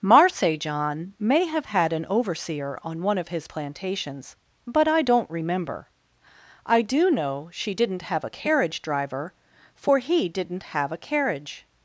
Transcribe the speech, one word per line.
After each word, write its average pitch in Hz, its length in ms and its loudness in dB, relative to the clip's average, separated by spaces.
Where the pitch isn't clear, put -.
"Marse 269 400 6
John 151 600 -4
may 277 260 2
have 311 220 -4
had 165 260 2
an 160 140 -4
overseer 160 760 -2
on 165 200 -8
one 196 160 0
of 165 80 -6
his 170 200 -6
plantations, 147 920 -8
but 302 220 2
I 311 160 2
don't 240 260 2
remember. 165 600 -4
I 233 180 4
do 302 280 2
know 147 400 -2
she - 240 -6
didn't 190 280 0
have 160 200 -2
a 113 80 -6
carriage 247 540 0
driver 143 500 -4
for 277 240 2
he 254 300 0
didn't 180 360 -4
have 143 280 -2
a 170 60 -6
carriage. 208 680 -4